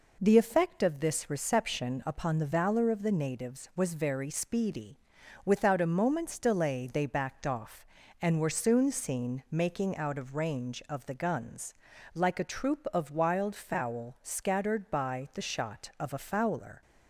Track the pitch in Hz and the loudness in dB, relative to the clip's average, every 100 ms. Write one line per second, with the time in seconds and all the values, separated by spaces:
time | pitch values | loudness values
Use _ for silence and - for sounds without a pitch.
0 | _ - 196 220 - 320 359 - 180 143 | _ 0 8 8 8 2 2 2 0 2
1 | 156 - - 147 - 226 - - 123 131 | -2 -2 -4 -6 2 0 0 -4 -4 -2
2 | - - 170 156 147 165 185 226 233 214 | -4 -2 0 0 2 2 2 2 2 0
3 | 208 190 139 127 123 131 - - 180 156 | 0 0 0 -4 -8 -10 -10 -2 -2 0
4 | 147 135 139 - - 233 220 131 104 - | -2 -2 -4 -6 -2 0 0 -4 -12 -20
5 | _ - - - - 202 208 190 165 170 | _ -20 -20 -8 2 4 6 4 4 4
6 | 233 311 330 - 240 196 156 131 127 151 | 2 2 -2 -2 0 2 2 0 -2 -2
7 | 143 147 135 - 147 120 104 - - - | 0 -2 -4 -4 -4 -4 -6 -18 -20 -20
8 | - - 175 160 160 - 226 240 269 - | -20 -2 0 2 2 2 4 4 4 0
9 | - 127 123 127 - 156 175 175 196 175 | -4 -2 -2 -6 -4 0 0 0 -4 -2
10 | 151 143 127 143 160 135 123 120 - 143 | -4 -4 -6 -2 -2 -2 -4 -8 -8 -8
11 | - 127 170 151 - - - - - - | -8 -4 -2 -2 -6 -12 -14 -16 -20 -20
12 | - 160 180 180 175 - 262 294 - 175 | -14 -2 0 0 -6 -2 -2 -2 -2 -2
13 | 143 147 165 185 202 202 - - 123 117 | -2 0 2 2 -2 -6 -6 -4 -2 -6
14 | 120 - - - - 190 208 220 190 151 | -10 -14 -10 -4 0 0 0 -4 -2 -2
15 | 131 127 139 - - - 113 104 - - | -2 -4 -6 -8 -6 -4 -6 -8 -18 -8
16 | 143 135 - 202 226 139 98 - _ _ | -8 -6 -4 0 0 0 -8 -20 _ _